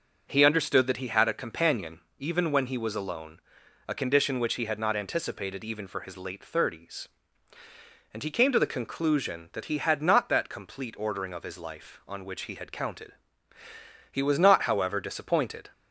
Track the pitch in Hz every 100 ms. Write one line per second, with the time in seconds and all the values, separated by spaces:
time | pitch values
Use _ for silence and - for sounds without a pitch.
0 | _ _ _ 139 143 160 - 135 123 120
1 | 127 110 113 110 120 - 165 120 85 80
2 | _ _ 143 165 170 143 123 127 113 104
3 | 98 82 80 78 _ - - _ - -
4 | 127 139 - 131 120 - 110 107 110 107
5 | 101 117 - - 98 95 110 107 98 95
6 | 98 92 92 98 - 165 139 82 82 -
7 | - _ _ _ _ - - - - -
8 | _ 117 156 - 262 240 160 135 113 -
9 | 165 147 107 85 82 117 - 151 165 151
10 | 156 220 - 131 - - 95 - 123 107
11 | 107 98 92 87 90 87 82 80 - -
12 | - 98 95 92 - 95 90 - 131 95
13 | - - _ _ _ - - - - -
14 | - 139 139 143 190 196 - 104 92 101
15 | 95 - - 165 123 - - _ _